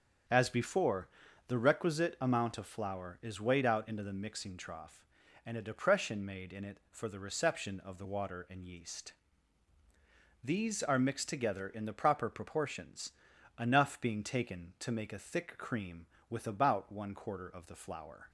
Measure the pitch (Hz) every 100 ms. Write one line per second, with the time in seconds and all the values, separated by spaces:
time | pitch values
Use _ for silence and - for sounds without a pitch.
0 | _ _ _ 123 123 120 117 196 160 95
1 | 90 - - - - 123 123 156 175 151
2 | 170 - 127 123 117 113 101 - 101 95
3 | 90 87 113 98 107 139 123 110 110 107
4 | 101 98 107 - 101 90 - 82 78 -
5 | _ _ _ - - 117 107 104 - 196
6 | - 107 98 95 92 98 101 98 _ -
7 | 110 98 98 - 165 - 101 95 92 92
8 | 98 101 98 90 87 92 90 87 82 -
9 | - _ _ _ _ _ _ _ _ _
10 | _ _ _ _ 123 185 226 202 - 131
11 | 131 139 - 151 117 95 95 113 110 107
12 | 151 147 - - - 156 143 - 76 -
13 | - _ - - - - 120 135 139 -
14 | 120 104 101 127 - 92 85 - - 110
15 | 107 101 - 175 175 - - 117 92 85
16 | 82 _ _ 117 117 101 139 101 - 104
17 | 101 98 - 95 90 90 - 87 - 82
18 | 78 57 -